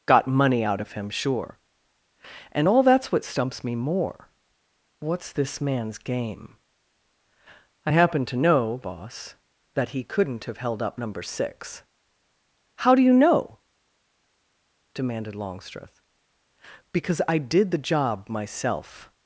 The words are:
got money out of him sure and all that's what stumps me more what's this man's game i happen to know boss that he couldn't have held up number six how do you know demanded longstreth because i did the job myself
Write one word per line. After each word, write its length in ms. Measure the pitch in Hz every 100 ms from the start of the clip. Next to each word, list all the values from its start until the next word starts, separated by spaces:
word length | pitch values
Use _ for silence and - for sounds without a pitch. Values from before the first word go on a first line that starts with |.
got 220 | - 127 -
money 360 | 135 139 123
out 180 | 107 101
of 120 | 104
him 160 | - 101
sure 500 | - 139 123 - - _ _ _ _ _ _ - - -
and 180 | 147 160
all 160 | 240
that's 280 | 254 262 -
what 120 | 165
stumps 400 | - - 131 -
me 120 | 123 120
more 540 | 131 185 127 - - _ _ _ _ _ _ _
what's 320 | 151 175 -
this 300 | - 135 -
man's 360 | 143 131 110 107
game 600 | - 123 117 92 - _ _ _ _ _ _ _ _ _ - - _ _ 151
i 60 |
happen 360 | 160 175 160 123
to 100 | 123
know 420 | 160 147 113 127
boss 580 | 98 85 98 - - - _ _ _ -
that 140 | 123
he 120 | 135
couldn't 440 | 123 - 170 117 -
have 120 | 107
held 240 | 127 110
up 160 | 110 -
number 240 | 113 95
six 600 | - - 98 - - - _ _ _ _ _ _ _ _ _ -
how 180 | 254 262
do 60 |
you 120 | 254
know 460 | 254 302 156 - - _ _ _ _ _ _ _ _ _ _ _ _ _
demanded 400 | - 127 113 107
longstreth 680 | 101 98 90 - - - _ _ _ _ _ _ _ - - _
because 280 | 175 - 165 -
i 80 | 165
did 340 | 123 160 208
the 80 | 170
job 500 | - 156 131 104 101
myself 840 | 107 104 - 127 82 - - - _